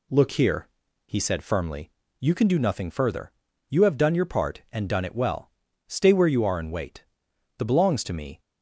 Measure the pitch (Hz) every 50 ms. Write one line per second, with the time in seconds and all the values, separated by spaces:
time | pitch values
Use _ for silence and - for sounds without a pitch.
0 | _ _ 139 139 135 - - - 135 98 80 80 - _ _ _ _ _ _ _
1 | _ _ - 104 - - 98 82 - - 110 95 85 82 76 73 78 _ _ _
2 | _ _ _ _ 123 147 175 - 226 196 180 160 120 104 - - 95 82 - -
3 | 135 117 85 69 - - _ _ _ _ _ _ _ _ 131 160 208 208 151 120
4 | 151 151 165 170 180 165 - 104 78 71 - - _ _ - 110 101 87 104 92
5 | 92 85 - 117 127 107 82 - - _ _ _ _ _ _ _ _ _ - -
6 | - 190 202 185 180 165 139 120 110 98 90 85 80 78 82 87 73 - _ -
7 | _ _ _ _ _ _ _ _ _ _ _ - 120 110 127 156 190 196 151 110
8 | - - 90 80 73 71 71 _ _ _ _ _